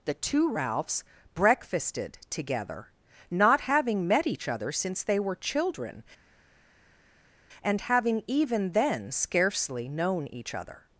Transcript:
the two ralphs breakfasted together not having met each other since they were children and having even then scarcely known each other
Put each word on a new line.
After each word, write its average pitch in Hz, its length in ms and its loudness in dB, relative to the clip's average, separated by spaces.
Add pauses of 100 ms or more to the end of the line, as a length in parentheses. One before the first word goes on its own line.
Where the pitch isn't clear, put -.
the 147 80 -2
two 311 360 0
ralphs 139 540 -2 (300)
breakfasted 165 840 2 (120)
together 113 640 -6 (360)
not 208 320 4
having 240 460 0
met 233 180 4
each 226 220 -4
other 117 240 -4
since 185 320 -4
they 202 160 2
were 196 160 -2
children 277 680 -4 (1600)
and 202 200 0
having 233 440 2
even 233 460 0
then 165 400 2
scarcely 143 760 0
known 165 400 -2
each - 260 -10
other - 340 -10 (120)